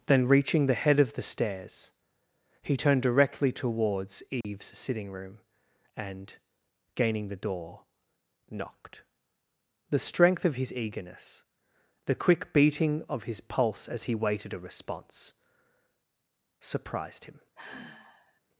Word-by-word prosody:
Then, 130 -4 +6
reaching 140 +2 +5
the 130 - +4
head 145 +4 +4
of 135 -6 +5
the - - -5
stairs, 95 -5 -4 0.7
he 140 - 0
turned 140 -1 +3
directly 135 +1 +4
towards 110 -7 -2
Eve's 105 -6 -6
sitting 110 -6 -3
room, 95 +2 -11 0.6
and, 95 -2 -9 0.6
gaining 110 -4 0
the 100 0 -8
door, 90 -4 -7 0.6
knocked. - - -11 0.9
The - - +3
strength 175 +1 +5
of 165 -6 +3
his 130 0 -3
eagerness, 105 -7 -7 0.6
the - - +1
quick 175 -2 +2
beating 150 +1 +4
of 110 - -5
his 115 -3 -3
pulse 115 -6 -1
as 120 - -2
he 120 - -1
waited 105 -2 -2
a - - -6
response, - - -7 1.3
surprised - - -3
him. - - -20
120 Hz, 120 wpm, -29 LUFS, 105-140 Hz, 1.3 s, Then